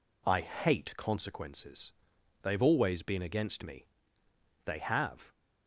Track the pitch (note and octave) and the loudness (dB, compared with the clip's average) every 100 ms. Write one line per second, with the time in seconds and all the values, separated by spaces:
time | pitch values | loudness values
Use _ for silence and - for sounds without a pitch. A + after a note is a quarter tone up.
0 | _ _ - F#2 - - E3 C3 - - | _ _ 2 2 2 -2 2 2 0 -6
1 | - G#2 - - D2 C2+ C#2+ C#2 - _ | -2 -2 -2 -8 -8 -8 -8 -10 -10 _
2 | _ _ _ _ G2 G2 C3 D#3+ G2 F2+ | _ _ _ _ -2 4 6 6 4 2
3 | - F#2+ F2 G#2 G#2+ - F2 C2+ _ _ | -2 -2 -2 -2 -2 -6 -8 -12 _ _
4 | _ _ _ _ _ _ - D#2 - A#2 | _ _ _ _ _ _ -8 -6 0 0
5 | B2 B1+ - _ _ _ | 0 -6 -20 _ _ _